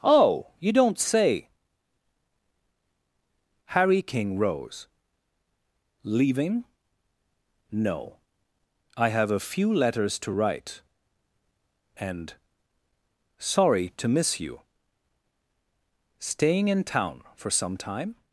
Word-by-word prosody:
"Oh, 295 +1 +6
you 210 +6 0
don't 245 -6 +5
say!" 225 -1 +2 2.3
Harry 190 +1 +5
King 105 - -4
rose. 105 - -3 1.2
"Leaving?" 140 - 0 1.0
"No. 105 -1 -4 0.8
I 115 0 +3
have 110 -1 +1
a 100 -2 -1
few 200 +3 0
letters 115 - +1
to 105 - -5
write 105 +2 -3 1.2
and" 90 -4 -8 1.1
"Sorry 90 0 +2
to 120 - -4
miss 155 +7 +2
you. - - -11 1.5
Staying 180 +7 +1
in 195 -2 +1
town 75 -10 -3
for - - -8
some 95 +1 +1
time?" 105 - -7
120 Hz, 90 wpm, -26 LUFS, -, 2.3 s, Oh